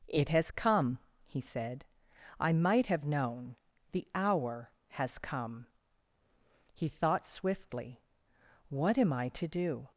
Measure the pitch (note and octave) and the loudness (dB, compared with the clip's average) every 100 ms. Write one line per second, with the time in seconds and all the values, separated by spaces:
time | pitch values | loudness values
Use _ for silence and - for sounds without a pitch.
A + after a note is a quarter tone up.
0 | - D#3 C#3 E3 - - A3+ G#3+ B2+ B2+ | 0 0 4 2 2 0 2 4 2 0
1 | - _ - C#3 - B2 A#2 B2+ - _ | -8 _ -8 -8 -6 -8 -6 -8 -14 _
2 | _ - - - D#3+ E3 F3 A#3 B3+ E3+ | _ -20 -20 -2 2 4 4 4 4 0
3 | C#3+ D3 B2 B2 B2 B2 _ _ _ F3+ | 0 0 0 -4 -12 -16 _ _ _ -8
4 | - F#3 G3 F#3 A#2+ A#2 A#2 _ _ - | -4 -2 2 2 0 -6 -12 _ _ -6
5 | C3 - - C#3 A#2 A#2 A#2+ _ _ _ | -4 -4 -8 -6 -6 -8 -14 _ _ _
6 | _ _ _ _ _ _ _ - D#3+ - | _ _ _ _ _ _ _ -6 -6 0
7 | D#3+ F3 - - F#3 F#3+ - B2 A#2 B2 | 0 0 -2 -4 -4 -4 -6 -10 -10 -16
8 | _ _ _ _ _ _ _ C#3 E3+ A#3 | _ _ _ _ _ _ _ 0 2 4
9 | G#3 B2+ B2+ - E3 F3 F3 A#2+ C#3 | 4 4 -2 -4 -4 -2 -2 -2 -8